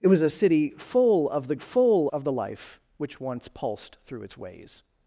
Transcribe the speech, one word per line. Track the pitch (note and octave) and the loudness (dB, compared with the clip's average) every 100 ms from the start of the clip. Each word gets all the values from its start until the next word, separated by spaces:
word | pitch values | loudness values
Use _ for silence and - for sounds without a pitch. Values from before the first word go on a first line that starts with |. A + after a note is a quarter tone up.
It | F#3 | 4
was | F#3 | 4
a | D#3 | 2
city | - G3 D#3 D3+ - | 2 2 2 0 -6
full | - B3+ B3 G3 D3 | -2 2 4 4 2
of | D3 C3 | -2 -4
the | D3 | -8
full | - B3+ B3 G3+ D3 | -2 2 4 4 2
of | D3 | -2
the | C#3 | -2
life | B2+ G2+ G#2+ - - _ _ | -2 -4 -8 -16 -20 _ _
which | D3 - | -10 -8
once | C3 B2 - | -8 -8 -12
pulsed | - B2+ G#2 - - | -8 -8 -6 -12 -20
through | - B2 | -16 -14
its | G2+ - | -14 -14
ways. | F#2 F2+ - - _ _ | -16 -16 -20 -20 _ _